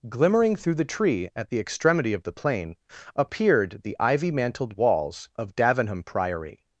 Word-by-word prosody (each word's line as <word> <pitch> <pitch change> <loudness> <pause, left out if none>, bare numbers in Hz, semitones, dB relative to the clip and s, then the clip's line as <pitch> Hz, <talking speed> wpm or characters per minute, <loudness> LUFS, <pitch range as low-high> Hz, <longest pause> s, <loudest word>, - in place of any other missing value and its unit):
Glimmering 210 - +4
through 170 -3 -1
the 160 0 0
tree, 140 - 0
at 115 - -7
the 120 - -2
extremity 155 +1 +2
of 95 -5 -4
the - - -7
plain, 80 0 -3 0.4
appeared 145 - +2
the - - -8
ivy 150 +6 +2
mantled 120 -4 -3
walls 90 -10 0
of 105 -4 -9
Davenham 120 -7 +2
Priory. 90 -4 -5
120 Hz, 160 wpm, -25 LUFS, 100-160 Hz, 0.4 s, Glimmering